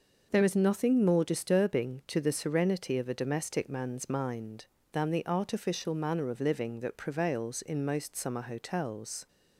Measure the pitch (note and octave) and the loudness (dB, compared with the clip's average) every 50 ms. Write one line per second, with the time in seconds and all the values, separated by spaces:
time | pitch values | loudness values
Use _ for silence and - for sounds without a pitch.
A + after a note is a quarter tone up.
0 | _ _ _ _ _ _ - G3+ G3 F#3+ - G3 F#3+ G3 G3+ - - A#3+ C4 B3+ | _ _ _ _ _ _ 4 6 6 6 6 6 4 4 4 4 4 4 6 6
1 | G#3+ F3+ F3 E3+ D#3+ - E3 - - - F3+ F#3 G3+ G3+ - C3 A#2 C3 B2+ C3 | 6 6 6 6 4 2 0 -2 2 4 4 4 4 4 2 0 0 -2 -8 -12
2 | _ - - E3 C#3+ D3+ D3 - - D#3 D3 E3 F3+ F#3+ F#3+ F3+ - - C3 B2+ | _ -2 -2 2 2 2 0 0 -4 0 2 2 4 2 2 0 -2 -2 -2 -2
3 | B2 B2 B2 - C3 C3+ C#3+ D#3+ - - - D3 - - C3+ C3 B2+ B2+ B2 B2 | 0 -2 -2 -2 0 0 0 -2 -2 -2 -2 -4 -2 -2 -4 -4 -4 -4 -6 -8
4 | - - C3+ C#3 C3+ B2+ A#2+ A2+ A2+ A2 A2 A2 - _ _ _ _ _ - D#3 | -6 -4 -2 -2 -2 -2 -4 -6 -8 -10 -12 -14 -16 _ _ _ _ _ -2 0
5 | D#3 D#3 E3 E3 - - F3 F#3 G3+ - - G#3+ - G3 F3 - - E3+ D#3+ D#3 | 0 2 0 0 0 0 -2 -2 0 -2 -6 -4 -2 -2 -4 -2 -4 -4 -2 -2
6 | D#3 D3+ E3 E3+ D3 B2 A#2+ - C#3 D3 D3+ C3+ A#2+ A2+ A#2 A#2 A#2+ A#2+ - - | -2 -2 0 0 -2 -2 -2 0 0 0 0 0 -2 -6 -4 -6 -6 -8 -8 -6
7 | - D#3+ C#3 D#3 E3+ F3 C#3+ A#2 A#2 A#2 A#2+ - - - D#3+ C#3+ C#3 C#3+ C#3+ D3+ | -8 -6 -2 0 0 0 0 -2 -2 -4 -6 -8 -6 -4 -2 -2 0 0 -2 -2
8 | - - - - - C3 B2 A#2+ A#2+ A#2+ A#2+ A#2 - - - F3+ D#3 A#2+ A2 G#2+ | -4 -6 -10 -6 -6 -4 -4 -4 -6 -6 -10 -10 -8 -4 -4 -4 -2 -4 -6 -8
9 | G#2+ - - - - _ _ _ _ _ _ | -10 -10 -12 -12 -12 _ _ _ _ _ _